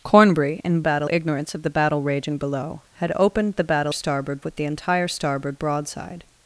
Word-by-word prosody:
Cornbury, 165 -8 +6
in 170 -1 +1
battle 150 -2 +1
ignorance 155 -3 -1
of - - -8
the 160 - -2
battle 150 -1 +2
raging 145 +1 -2
below, 140 +1 -5
had 170 - -2
opened 205 +1 +2
the 180 - 0
battle 150 -2 +1
starboard 140 -2 -3
with - - -8
the 150 - -3
entire 175 +4 0
starboard 140 -4 -3
broadside. 150 +3 -5
150 Hz, 175 wpm, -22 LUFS, 145-170 Hz, -, Cornbury